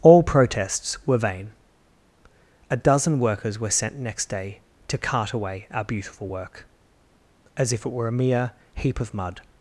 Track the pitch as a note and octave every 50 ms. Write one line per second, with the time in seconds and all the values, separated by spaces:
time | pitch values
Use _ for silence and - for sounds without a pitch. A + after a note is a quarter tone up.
0 | - D#3+ E3+ F3 E3 - - C#3+ B2+ A#2 - A2+ F#2+ G2 - - - - - -
1 | - C#3 B2+ A#2 A2+ G#2 F#2 F#2 G2 A2 - _ _ _ _ _ _ _ _ _
2 | _ _ _ _ _ - _ _ _ _ _ _ - _ C3+ A#2+ - D3 C#3 C#3+
3 | - E3+ D#3 C3 A#2+ A2+ G#2+ G2+ - A2 G2+ G#2+ A#2 G#2 - - A2 A2+ - C#3+
4 | B2+ A2+ G2+ - - - - G2 F#2+ G2 G2 - _ _ _ _ - - - -
5 | - - - A#2+ G#2+ G2 - A2+ G#2 F#2+ F#2+ F#2+ - - - A2+ G#2 - A#2+ G2+
6 | F#2+ - - - G#2 F#2+ F#2+ F#2 F#2 - - - - _ _ _ _ _ _ _
7 | _ _ _ _ _ _ _ _ _ _ _ - C#3 A2+ A#2+ G#2+ - A#2+ A#2+ B2
8 | A#2 A2+ A#2+ B2 B2+ B2+ B2 A#2+ B2 A#2+ - _ _ _ _ - - C3+ A#2+ -
9 | B2 G#2+ - G2+ F#2 F2+ F#2 - - - _ _